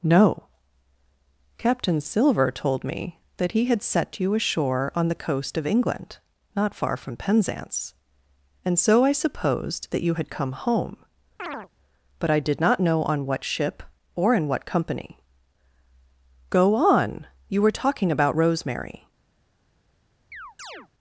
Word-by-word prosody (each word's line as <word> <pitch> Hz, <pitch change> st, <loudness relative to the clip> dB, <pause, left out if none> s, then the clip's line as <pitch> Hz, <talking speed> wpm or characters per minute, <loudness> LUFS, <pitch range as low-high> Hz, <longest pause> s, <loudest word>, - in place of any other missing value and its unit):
"No. 175 Hz, +4 st, +5 dB, 1.1 s
Captain 230 Hz, -10 st, 0 dB
Silver 175 Hz, -, +3 dB
told 130 Hz, 0 st, -2 dB
me 175 Hz, -3 st, -7 dB, 0.2 s
that 180 Hz, -1 st, -1 dB
he 230 Hz, +1 st, +2 dB
had 240 Hz, -4 st, +1 dB
set -, -, -1 dB
you 190 Hz, +2 st, 0 dB
ashore 140 Hz, -10 st, 0 dB
on 170 Hz, -1 st, +1 dB
the 170 Hz, -, -1 dB
coast 140 Hz, -2 st, -4 dB
of 155 Hz, -2 st, -2 dB
England, 235 Hz, +7 st, -1 dB, 0.4 s
not 205 Hz, 0 st, 0 dB
far -, -, -3 dB
from 130 Hz, -, -10 dB
Penzance, 205 Hz, -, -1 dB, 0.7 s
and 175 Hz, -1 st, +3 dB
so 220 Hz, +6 st, +6 dB
I 275 Hz, -, +5 dB
supposed 300 Hz, +1 st, -2 dB
that -, -, -2 dB
you 170 Hz, -1 st, +1 dB
had 160 Hz, -1 st, -5 dB
come 135 Hz, -3 st, -4 dB
home; 230 Hz, -, -2 dB, 1.2 s
but -, -, 0 dB
I 150 Hz, -, +4 dB
did 145 Hz, -1 st, -1 dB
not 175 Hz, +3 st, +3 dB
know 165 Hz, -3 st, +2 dB
on 150 Hz, -3 st, -1 dB
what 135 Hz, -1 st, -3 dB
ship -, -, -3 dB, 0.3 s
or 215 Hz, +8 st, +4 dB
in 155 Hz, -9 st, 0 dB
what 135 Hz, -, -2 dB
company! 170 Hz, -2 st, -4 dB, 1.3 s
Go 195 Hz, +4 st, +5 dB
on! 380 Hz, -, +3 dB, 0.2 s
you 200 Hz, 0 st, 0 dB
were 215 Hz, -, +6 dB
talking 235 Hz, -, 0 dB
about 145 Hz, 0 st, +2 dB
Rosemary." 160 Hz, -5 st, -1 dB
170 Hz, 135 wpm, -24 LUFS, 150-215 Hz, 1.3 s, so